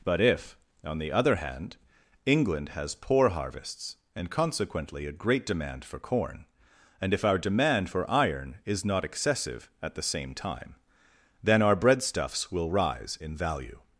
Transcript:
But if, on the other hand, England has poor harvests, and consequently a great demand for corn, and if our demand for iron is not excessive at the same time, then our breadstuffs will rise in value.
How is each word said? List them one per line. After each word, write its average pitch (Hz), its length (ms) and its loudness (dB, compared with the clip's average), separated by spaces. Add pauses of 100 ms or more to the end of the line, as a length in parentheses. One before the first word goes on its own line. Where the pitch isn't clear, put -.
But 87 180 2
if, - 360 2 (260)
on 78 140 -6
the 78 140 -4
other 123 240 4
hand, 76 420 -6 (500)
England 101 440 2
has 73 260 -6
poor 131 340 4
harvests, - 680 -8 (200)
and 90 140 -6
consequently 82 760 -4
a 73 60 -6
great 117 340 0
demand 71 380 -4
for - 160 -12
corn, - 460 -4 (560)
and 95 120 2
if 98 100 0
our 98 140 4
demand 104 520 2
for - 220 -2
iron 71 460 0 (100)
is 101 200 -2
not 95 180 2
excessive 76 680 -4 (120)
at - 140 -8
the 78 60 -6
same 67 320 -4
time, - 420 -8 (680)
then 110 180 6
our 104 140 8
breadstuffs 113 760 2
will 85 200 0
rise 82 480 0
in 78 160 -8
value. 76 440 -6 (200)